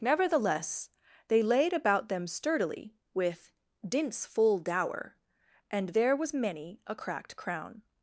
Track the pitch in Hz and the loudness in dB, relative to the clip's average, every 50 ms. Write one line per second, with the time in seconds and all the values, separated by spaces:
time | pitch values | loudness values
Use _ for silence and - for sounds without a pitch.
0 | 220 247 294 320 381 359 359 277 214 185 156 156 165 - - - - - _ _ | 4 2 4 4 4 2 4 2 2 2 0 0 -2 -6 -8 -10 -10 -14 _ _
1 | _ _ - _ _ - 226 226 220 214 240 262 302 349 359 311 - 214 202 - | _ _ -20 _ _ 2 4 4 4 4 4 4 4 2 2 2 2 2 2 2
2 | - 214 190 180 175 175 - - - 294 330 285 196 151 - - - 214 _ _ | 0 -2 -4 -4 -4 -6 -8 -4 -2 -2 0 0 0 -2 -4 -8 -12 -16 _ _
3 | _ _ _ 185 180 175 170 - - _ _ _ _ _ _ _ - 175 233 285 | _ _ _ 0 0 0 -2 -4 -16 _ _ _ _ _ _ _ -8 -2 0 0
4 | 320 247 214 - - - - 226 220 220 208 180 160 180 170 185 170 139 - - | 0 -2 -4 -8 -10 -4 2 4 4 4 4 2 0 -2 -2 0 -2 -2 -4 -8
5 | - - _ _ _ _ _ _ _ _ _ _ _ _ - 202 190 175 175 220 | -10 -12 _ _ _ _ _ _ _ _ _ _ _ _ -2 -2 -2 2 2 2
6 | 233 254 277 277 320 294 302 277 233 202 165 151 151 170 202 _ _ - 220 - | 4 4 2 0 0 -2 -2 -2 -2 -2 -4 -6 -10 -14 -14 _ _ -10 -10 -8
7 | - - 160 - - - - - - 190 175 160 160 92 - 214 _ _ _ _ | -6 -6 -6 -6 -8 -12 -16 -10 -6 -6 -6 -6 -8 -12 -14 -18 _ _ _ _